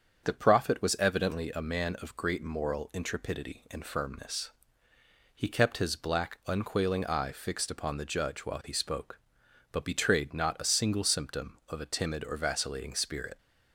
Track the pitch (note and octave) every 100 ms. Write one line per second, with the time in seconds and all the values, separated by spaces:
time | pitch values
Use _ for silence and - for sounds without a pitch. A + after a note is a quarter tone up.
0 | _ _ - - - G#2+ - - F#2 -
1 | G2 F2+ F2+ E2 E2 E2 D#2 E2+ F2 F2+
2 | - - F2 F2 D#2+ D#2 D2 D2 D2+ F2+
3 | E2+ F2 - E2+ - - - D#2+ D2 D#2+
4 | C#2+ - - - - _ _ _ _ _
5 | _ _ _ _ G#2 - A#2 - F2+ -
6 | D#2+ E2 F2 - - F#2 G#2 G2+ F#2+ F#2
7 | - E2 C#2 - - F2 - - D#2+ C#2+
8 | D2+ F2 D2+ - - - - - - D#2
9 | - - _ _ _ - _ D#2+ F#2+ -
10 | - F2 D2 D#2+ D#2+ - - - A2 G2+
11 | G2 - C#2+ C2+ C#2+ - - D2+ D2+ -
12 | F2 D#2 - D2+ D#2 C2+ D#2 C2+ C#2 -
13 | - D2 - - _ _ _